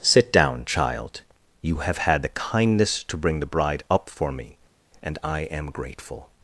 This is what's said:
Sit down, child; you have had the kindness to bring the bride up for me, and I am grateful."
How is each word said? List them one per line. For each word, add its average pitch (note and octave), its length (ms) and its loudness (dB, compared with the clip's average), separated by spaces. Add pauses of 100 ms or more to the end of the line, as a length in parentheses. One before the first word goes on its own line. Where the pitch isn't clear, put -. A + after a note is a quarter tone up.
Sit - 280 6
down, B1 340 4
child; A#1+ 560 -4 (400)
you D#2+ 160 0
have E2+ 220 -4
had D2+ 260 2
the C2+ 80 -4
kindness A2 720 2
to - 140 -8
bring D#2 220 0
the C#2+ 60 -2
bride D2 440 0
up - 200 2
for D2 220 -4
me, A#1 260 -12 (440)
and D2+ 220 -6
I D#2 180 -4
am D#2 280 -6
grateful." - 600 -12 (140)